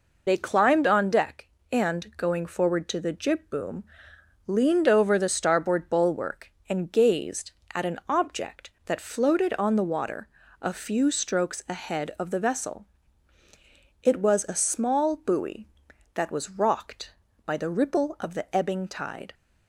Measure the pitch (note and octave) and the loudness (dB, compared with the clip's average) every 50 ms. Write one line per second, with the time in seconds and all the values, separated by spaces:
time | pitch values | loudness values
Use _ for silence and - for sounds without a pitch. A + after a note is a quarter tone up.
0 | _ _ _ _ _ F#3+ F#3+ F#3 - - - G3 G3+ A#3+ D4+ D#4+ C#4+ G3+ G#3 G#3 | _ _ _ _ _ 0 0 0 0 0 4 4 6 6 6 4 4 4 4 4
1 | G3+ G3 G#3+ G#3 D3+ - - - _ _ _ _ _ _ - B3 G#3 E3+ E3 E3+ | 4 4 2 2 2 0 -8 -20 _ _ _ _ _ _ 0 0 0 0 -2 -4
2 | F3 A3 - - - F3 F3 E3+ E3+ E3 - - F3+ F3 F3 E3+ E3 - - E3+ | -8 -10 -8 -4 -2 0 0 0 -4 -6 0 2 2 2 2 0 -2 -4 -8 -4
3 | E3+ E3+ D#3+ - - C4+ D#4+ D#4 - _ - C#3+ F#2 E2+ A#2 F3+ - - - - | -4 -4 -6 -2 0 -2 -2 -2 -4 _ -6 -6 -6 -6 -8 -10 -12 -14 -20 -20
4 | - - - - _ _ _ _ _ - F#3+ G#3+ B3 D4 E4+ F4+ D#4+ C4 G#3+ G#3+ | -20 -20 -20 -20 _ _ _ _ _ -2 0 2 4 4 4 4 4 6 6 6
5 | G#3 G3 G#3 F#3+ F#3+ F#3 - - - E3 E3 E3+ D#3+ F#3 F3+ F3 E3+ _ E3 E3+ | 6 4 2 2 2 0 -2 0 2 2 2 4 2 2 0 0 0 _ 2 4
6 | E3+ F3 D#3+ - - E2 - _ - _ _ _ _ - F#3+ F#3 F3 E3 - A3 | 4 4 2 0 -6 -8 -8 _ -16 _ _ _ _ -4 -2 -2 -2 0 4 4
7 | A#3 A#3+ F3+ D3+ - E2 - - - - _ _ _ _ - F3 F3+ F3 F3 - | 6 6 4 2 -4 -6 -8 -10 -12 -14 _ _ _ _ -8 -4 -4 -4 -6 -6
8 | _ - C#4 E4+ F4 D4 - - - - - - - - _ _ _ - E3+ - | _ 0 0 0 0 -2 -6 -8 -8 -8 -10 -18 -20 -20 _ _ _ -6 -6 -6
9 | - - - - A#3+ C#4 D#4+ F4 F#4 F#4 - - G3+ G#3+ G#3+ G#3+ F#3+ E3+ D#3+ D#3 | -6 -10 -2 0 2 4 4 2 2 -2 0 0 0 2 2 2 2 0 -2 -2
10 | C3+ - - - - _ _ _ - - - _ - F3+ F#3 - - - G#3+ A#3+ | -2 -4 -6 -10 -12 _ _ _ -20 -20 -20 _ -6 -6 -6 -6 -6 -2 0 2
11 | C4+ D4 C#4+ - - - F#3+ F3+ F3+ F3 - - - - F3+ F3 - - F3 D#3 | 2 2 0 -2 -4 0 0 0 0 0 -4 -12 -8 -8 -8 -8 -6 -6 -4 -4
12 | D3+ D3+ - - F3+ F3 F#3+ F#3 G3 A#3 C4 - - - - - G#3 _ _ _ | -4 -6 -6 -8 -6 -4 -4 -2 -2 -2 -2 -2 -8 -8 -10 -12 -18 _ _ _
13 | _ _ _ _ _ _ _ _ _ _ - _ _ _ _ _ _ _ _ _ | _ _ _ _ _ _ _ _ _ _ -20 _ _ _ _ _ _ _ _ _
14 | _ B3+ B3+ F#3 F#3+ G#3 G#3 G3+ - - F#3 - - - - - A3+ A#3+ C4 C#4+ | _ 2 2 4 2 2 2 2 0 -4 -4 -4 -2 -2 -2 -2 -2 0 0 0
15 | D4+ D#4 D#4 D4+ _ - F3+ D3 F2 C#2+ - - G#3+ _ _ _ _ _ - _ | 0 0 -2 -2 _ 0 0 0 -2 -6 -10 -12 -18 _ _ _ _ _ -20 _
16 | _ _ _ - - - D#3 D3 - - F#3+ F#3+ G#3 A3+ F#3 - - - - - | _ _ _ -6 -4 -4 -4 -8 -8 -8 -4 0 2 2 2 0 -4 -18 -16 -16
17 | - - _ _ _ _ _ _ _ - D3+ D3+ D3+ E3 E3+ G3 C#4+ C4+ - D#4 | -18 -18 _ _ _ _ _ _ _ -6 -4 -4 -4 -4 0 0 0 2 2 -2
18 | C#4+ D4+ - _ - F3 F3 E3 - _ - F#3+ F#3 F#3 F#3+ F#3 F#3 F#3 - - | -2 -2 -4 _ -10 -8 -6 -8 -8 _ 0 0 0 0 -4 -4 -6 -8 -8 -10
19 | - - - - - - - _ _ _ _ _ _ | -10 -10 -10 -12 -16 -18 -20 _ _ _ _ _ _